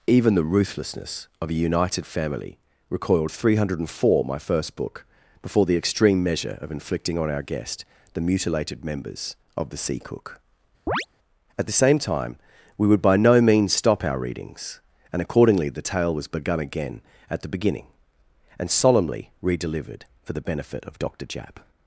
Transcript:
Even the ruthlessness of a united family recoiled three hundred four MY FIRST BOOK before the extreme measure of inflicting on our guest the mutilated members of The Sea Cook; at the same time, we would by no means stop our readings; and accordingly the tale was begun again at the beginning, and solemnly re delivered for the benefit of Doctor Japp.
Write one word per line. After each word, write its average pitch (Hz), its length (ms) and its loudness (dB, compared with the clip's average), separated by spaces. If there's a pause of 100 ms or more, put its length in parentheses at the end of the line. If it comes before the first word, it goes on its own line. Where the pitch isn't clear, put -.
Even 117 260 6
the 87 100 2
ruthlessness - 840 -4 (120)
of 80 120 -6
a 82 100 -2
united 85 460 0
family 65 500 -6 (320)
recoiled 80 420 0
three 110 280 2
hundred 90 320 0
four 90 340 2
MY 67 160 -4
FIRST - 380 -2
BOOK - 280 -8 (380)
before 98 220 2
the 87 100 2
extreme 95 480 4
measure 80 380 -2
of - 100 -10
inflicting 82 480 -4
on 78 100 0
our 71 140 -4
guest 67 420 -8 (280)
the - 80 -4
mutilated 82 640 -2
members 69 500 -8 (220)
of 73 140 -4
The 76 60 -12
Sea 65 220 -6
Cook; - 400 -14 (1200)
at 98 80 -2
the 107 60 -8
same 135 260 4
time, 65 380 -4 (420)
we 104 100 2
would 104 140 6
by 95 140 6
no 117 240 6
means 107 340 4
stop - 300 2
our 69 160 -2
readings; 60 640 -10 (320)
and 87 80 -2
accordingly 98 480 4
the 69 180 -8
tale 87 260 -2
was 73 140 -6
begun 82 320 -4
again 69 420 -6 (280)
at - 120 -4
the 80 80 -10
beginning, 90 380 -2 (720)
and 90 100 -4
solemnly 85 600 2 (100)
re 90 140 2
delivered 78 480 -6 (200)
for - 100 -8
the 73 80 -4
benefit 71 420 -6
of - 160 -16
Doctor - 260 -6
Japp. - 380 -14 (240)